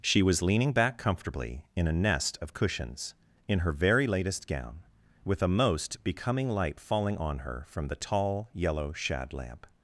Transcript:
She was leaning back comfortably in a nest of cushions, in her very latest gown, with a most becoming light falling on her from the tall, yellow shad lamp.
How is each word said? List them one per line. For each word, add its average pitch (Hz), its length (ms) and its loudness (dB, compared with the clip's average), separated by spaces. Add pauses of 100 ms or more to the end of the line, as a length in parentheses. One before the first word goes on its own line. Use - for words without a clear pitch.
She - 220 4
was 90 180 6
leaning 110 320 4
back 120 240 2
comfortably 67 640 -4 (120)
in 85 120 2
a 78 60 2
nest 90 480 2
of - 120 -10
cushions, - 600 -4 (340)
in 101 120 2
her 82 120 2
very 98 360 4
latest 95 400 -2
gown, 64 320 -6 (440)
with 98 200 0
a 92 40 2
most 92 560 0
becoming 131 460 -2
light 95 300 -2
falling 104 380 0
on 76 220 -2
her 64 280 -8
from 76 200 -6
the 69 80 -4
tall, 101 580 -2
yellow 76 400 0
shad 65 400 -4
lamp. 62 320 -10 (180)